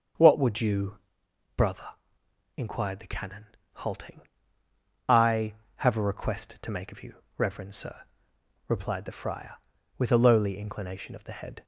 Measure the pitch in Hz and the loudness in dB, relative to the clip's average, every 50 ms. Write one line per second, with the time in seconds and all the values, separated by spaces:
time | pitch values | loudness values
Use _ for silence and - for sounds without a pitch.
0 | _ _ _ - 165 160 131 147 139 120 104 - 117 107 101 98 98 98 - - | _ _ _ 8 8 8 8 8 0 0 0 0 -2 -2 0 -2 -4 -6 -8 -14
1 | _ _ _ _ _ _ _ _ _ _ _ - 120 95 95 - - - - _ | _ _ _ _ _ _ _ _ _ _ _ 2 2 2 2 -8 -14 -16 -18 _
2 | _ _ _ _ _ _ _ _ _ _ _ - 120 107 - - 107 98 98 98 | _ _ _ _ _ _ _ _ _ _ _ -8 -6 -6 -4 -4 -4 -4 -4 -8
3 | - - - - - 92 101 107 110 _ _ _ _ _ _ - - 117 98 - | -8 -8 -8 -8 -8 -10 -12 -16 -18 _ _ _ _ _ _ -6 -6 -6 -6 -6
4 | - - - 151 - _ _ _ _ _ _ _ _ _ _ _ _ _ _ _ | -12 -18 -18 -20 -20 _ _ _ _ _ _ _ _ _ _ _ _ _ _ _
5 | _ - 123 117 117 117 113 113 110 107 104 - _ _ _ - - 127 113 113 | _ 4 6 6 6 4 2 0 -2 -4 -6 -12 _ _ _ 2 2 2 2 4
6 | 104 101 - - - - 101 - - - - - - - 104 92 95 - 110 - | 0 0 -2 -2 -4 -4 -4 -4 -6 -10 -12 -12 -8 -6 -6 -6 -6 -10 -12 -14
7 | - - - - _ _ _ - 120 98 - - 95 98 98 - - - - - | -14 -16 -16 -20 _ _ _ -2 -2 -2 -2 -6 -12 -8 -6 -6 -6 -8 -10 -14
8 | - _ _ _ _ _ _ _ _ _ _ _ _ - - - - - 98 92 | -20 _ _ _ _ _ _ _ _ _ _ _ _ -2 -2 -2 0 -4 -4 -4
9 | 101 - - - - 101 87 - - - - - _ _ _ _ _ _ _ - | -6 -10 -12 -6 -6 -6 -6 -6 -10 -16 -18 -20 _ _ _ _ _ _ _ -4
10 | 127 - 127 117 120 123 117 107 104 98 95 92 104 104 - - 95 90 95 95 | 2 4 4 6 8 8 6 6 4 0 -2 -4 -8 -8 -8 -8 -8 -8 -8 -10
11 | - - 107 - - - 101 - - - 113 - _ | -12 -14 -14 -14 -14 -14 -12 -12 -12 -12 -12 -14 _